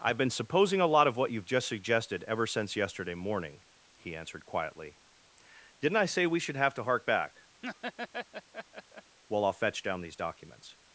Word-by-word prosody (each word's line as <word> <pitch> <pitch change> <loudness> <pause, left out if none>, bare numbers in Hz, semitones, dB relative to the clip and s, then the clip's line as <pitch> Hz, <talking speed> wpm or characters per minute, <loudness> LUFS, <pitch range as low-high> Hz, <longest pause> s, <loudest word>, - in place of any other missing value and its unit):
"I've - - +2
been 130 -2 +2
supposing 185 - +3
a 175 - +7
lot 150 -2 +8
of 130 - +1
what 130 - +1
you've 110 -5 -6
just 125 +7 +1
suggested 115 +1 -1
ever 110 +1 0
since 105 -3 -2
yesterday 95 -3 -3
morning," 90 -3 -6 0.4
he 85 - -10
answered 80 0 -12
quietly. - - -6 0.8
"Didn't 150 +10 +3
I 205 - +4
say 180 +1 +3
we 170 0 +2
should 150 -3 -4
have 140 0 +3
to - - -7
hark 125 0 +1
back? - - 0 1.9
Well, 105 -1 0
I'll 100 - +4
fetch - - -1
down 90 -1 -3
these 80 -4 -12
documents." - - -10
115 Hz, 175 wpm, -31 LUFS, 100-150 Hz, 1.9 s, lot